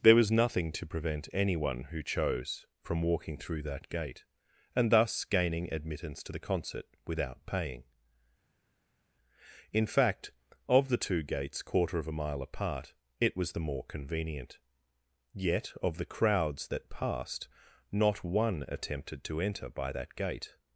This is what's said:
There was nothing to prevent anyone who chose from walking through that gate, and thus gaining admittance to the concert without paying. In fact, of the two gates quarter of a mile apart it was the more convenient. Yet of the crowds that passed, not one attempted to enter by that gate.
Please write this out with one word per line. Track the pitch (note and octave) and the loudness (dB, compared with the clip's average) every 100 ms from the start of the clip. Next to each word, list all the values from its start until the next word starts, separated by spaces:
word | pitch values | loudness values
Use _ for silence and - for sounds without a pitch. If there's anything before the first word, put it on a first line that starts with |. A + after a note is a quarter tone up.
There | A2 | 10
was | A#2 G#2+ | 10 8
nothing | A2+ A#2 F#2+ D#2+ | 4 4 2 -2
to | - D2+ | -4 -6
prevent | E2 D#2+ D2+ - | -2 -2 -2 -4
anyone | F#2+ G2+ E2+ D2 B1 D2 | 0 2 2 0 -2 -6
who | E2 | -8
chose | C#2+ - D2+ B1+ B1+ - _ _ | -4 0 0 0 -4 -10 _ _
from | - E2 | -4 0
walking | E2 E2 - D2 | 2 0 -2 -8
through | - D#2+ | -6 -6
that | D2 C#2 - | -4 -8 -6
gate, | E2+ D2 - _ _ _ _ _ | -6 -6 -10 _ _ _ _ _
and | - A#2+ | 0 6
thus | A2 A2+ - | 6 6 0
gaining | - F#2+ F2 E2 E2+ | 0 2 2 0 -2
admittance | D#2 D#2 D2+ D#2+ C#2+ | -4 -4 -6 -6 -8
to | - | -8
the | E2+ | -10
concert | - F#2 - A1+ - _ - | -2 -2 -2 -10 -10 _ -6
without | D#2 C2+ B1+ - | -4 -4 -6 -6
paying. | F#2+ D#2 B1 - _ _ _ _ _ _ _ _ _ _ _ _ _ _ _ - - - | -4 -4 -8 -14 _ _ _ _ _ _ _ _ _ _ _ _ _ _ _ -20 -20 -2
In | A2 A2 | 0 2
fact, | - A#2 - - _ _ - - | 4 4 0 -12 _ _ -20 4
of | C3 C3+ | 4 6
the | A#2+ | 0
two | - F2 | 2 0
gates | D2+ D2 C#2+ - | 0 -2 -4 -8
quarter | - F#2+ F2 E2+ | 0 2 2 0
of | D#2 | -2
a | D#2 | -4
mile | D2+ C#2+ | -2 -4
apart | C2 - F#2+ C#2 - _ _ _ | -6 -4 -4 -4 -8 _ _ _
it | A#2 - | 0 0
was | E2+ | -4
the | - | -2
more | D#2 C2+ | -4 -4
convenient. | - D2+ C#2 D#2+ D#2+ D2 B1 - _ _ _ _ _ _ _ F#2+ | -6 -8 -4 -4 -4 -6 -10 -18 _ _ _ _ _ _ _ -2
Yet | F#2 F2 - - | 0 0 -2 -4
of | F#2 E2 | -2 -2
the | - | -8
crowds | - A2 G2+ D#2 C#2+ - | 0 4 4 2 -2 -4
that | - _ | -6 _
passed, | - B2+ C2 C2+ - - _ - _ _ | -6 -4 -4 -6 -10 -12 _ -20 _ _
not | G#2 G#2+ G2 | 2 2 2
one | F2 F#2 A2+ E2+ C#2 | 0 0 2 -2 -4
attempted | C#2+ - C#2+ - C#2 | -6 -4 -6 -6 -10
to | - D#2+ | -4 -2
enter | G2 G2+ B1+ | -2 -4 -8
by | - C2+ | -6 -6
that | C2 C2 | -6 -8
gate. | - G2 B1+ - _ _ | -6 -6 -4 -10 _ _